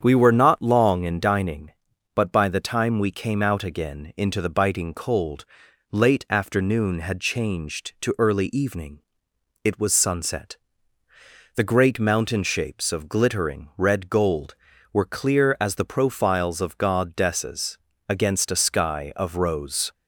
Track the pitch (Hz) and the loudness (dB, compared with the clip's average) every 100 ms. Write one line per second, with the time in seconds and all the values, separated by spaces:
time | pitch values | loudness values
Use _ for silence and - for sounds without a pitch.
0 | 120 127 120 117 139 165 120 120 110 90 | 6 8 8 8 4 4 2 6 6 4
1 | 87 85 104 101 92 76 76 _ _ _ | -2 0 2 2 -2 -6 -14 _ _ _
2 | _ - 95 110 101 131 - 117 117 110 | _ -2 2 2 2 0 -2 0 0 2
3 | 101 - 117 104 104 101 95 80 78 71 | 0 -2 -4 0 0 0 -4 -6 -6 -8
4 | 76 - 101 98 87 85 98 92 85 78 | -14 -4 -2 0 -2 2 2 0 -6 -8
5 | - 113 82 71 - - - _ _ 104 | -2 -2 -2 -8 -16 -20 -20 _ _ 2
6 | 120 139 - 104 95 101 95 113 101 85 | 2 2 0 -2 0 -2 0 0 0 -2
7 | 82 92 - 123 110 90 76 - - _ | -6 -6 -4 -4 -4 -4 -6 -10 -12 _
8 | - - 110 98 95 139 139 87 73 73 | -6 0 2 2 -2 -2 -4 -6 -12 -16
9 | _ _ _ _ _ _ 110 92 104 - | _ _ _ _ _ _ -4 0 0 2
10 | 104 87 82 76 - - _ _ _ _ | 0 -2 -4 -8 -10 -20 _ _ _ _
11 | _ - - - _ - 107 117 135 - | _ -20 -20 -20 _ -4 0 2 2 2
12 | 107 110 113 107 90 - 71 - - 85 | 0 0 0 -4 -4 -4 -6 -8 -8 -6
13 | 78 107 123 113 80 67 - - 95 101 | -4 0 0 0 -4 -6 -16 0 2 2
14 | 92 110 101 80 69 - _ _ _ 104 | 0 2 2 0 -6 -20 _ _ _ -2
15 | 92 - 135 139 135 135 104 98 95 - | -2 -4 0 2 2 0 -2 -2 -4 0
16 | 131 - 101 92 87 82 90 - 101 92 | -2 2 0 2 0 -2 -6 -2 0 0
17 | 90 85 92 - 62 - - - _ _ | -2 0 0 0 -8 -8 -10 -10 _ _
18 | - 98 104 95 - 92 - 101 82 76 | -6 0 0 0 -2 -2 0 0 -2 -4
19 | 71 - 92 87 87 78 71 - - _ | -8 -6 -4 0 -2 -2 -6 -6 -6 _